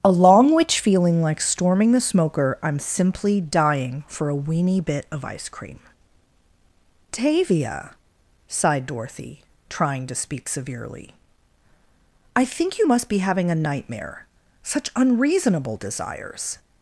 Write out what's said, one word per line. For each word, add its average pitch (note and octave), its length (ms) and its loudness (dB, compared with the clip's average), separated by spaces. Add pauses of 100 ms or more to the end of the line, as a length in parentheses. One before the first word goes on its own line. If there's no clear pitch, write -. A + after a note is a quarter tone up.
"Along G3 520 8
which E4 240 2
feeling F3 420 4
like D#3 180 0
storming F#3 520 2
the B3 100 4
smoker, D#3 640 0
I'm D3 160 -2
simply G3 600 0
dying D3 680 0
for D3 220 -6
a C#3+ 60 -2
weeny E3 440 0
bit D3+ 320 -4
of C#3 120 -8
ice - 240 -12
cream." - 320 -16 (1300)
"Tavia," B3+ 800 0 (560)
sighed C#3+ 400 0
Dorothy, B2+ 560 -12 (260)
trying C#3 380 -4
to C3 80 -10
speak - 340 -8
severely, - 720 -12 (1160)
"I B3+ 100 4
think E4+ 340 -4
you G#4+ 80 4
must A#3+ 220 2
be G#3 100 0
having F#3 320 0
a E3+ 60 0
nightmare, C#3+ 720 -6 (340)
such - 340 -6
unreasonable A#3+ 840 0
desires!" - 800 -10 (220)